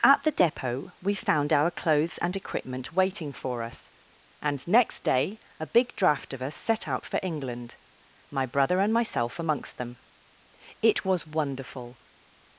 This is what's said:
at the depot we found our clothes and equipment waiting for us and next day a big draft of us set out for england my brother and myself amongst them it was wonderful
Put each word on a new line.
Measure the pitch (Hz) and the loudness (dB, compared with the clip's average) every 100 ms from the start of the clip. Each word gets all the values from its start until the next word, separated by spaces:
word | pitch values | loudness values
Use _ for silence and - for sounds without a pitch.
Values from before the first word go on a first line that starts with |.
at | 247 277 | 4 4
the | 311 | 2
depot | - 170 - 127 123 180 - | 2 0 2 -4 -2 -6 -4
we | 180 | -2
found | 202 - 160 147 | -2 0 2 4
our | 147 160 | 4 2
clothes | - 170 147 165 - | 0 2 2 2 -2
and | 180 | -2
equipment | 190 - - 131 127 127 | -2 -4 -6 -4 -6 -2
waiting | 165 190 185 151 | 0 0 0 -6
for | 135 131 123 | -4 -4 -2
us | 117 - - _ _ _ _ _ | -4 -8 -12 _ _ _ _ _
and | 147 143 - | -4 -4 2
next | 214 - - | 2 2 -2
day | - 131 156 220 - - | 2 2 0 -6 -18 -10
a | 156 | 2
big | 233 240 | 2 2
draft | - 180 151 - | 2 2 2 -4
of | 127 | -6
us | 131 | -6
set | - - 220 - | -4 -2 0 0
out | 135 | -2
for | - - | -2 -2
england | 185 156 135 120 120 - _ _ _ _ _ | -2 -2 -4 -4 -8 -14 _ _ _ _ _
my | 139 131 | -2 0
brother | 135 135 185 | 2 2 4
and | 208 | 2
myself | 226 233 - 120 - | 2 0 0 -2 0
amongst | 165 147 - - | -2 -2 -4 -8
them | 123 123 _ _ _ _ _ _ - - | -8 -8 _ _ _ _ _ _ -20 2
it | 233 - | 2 2
was | 190 180 160 | 0 0 0
wonderful | 156 143 135 131 135 120 123 - _ _ _ _ | -2 0 -2 -6 -10 -10 -14 -20 _ _ _ _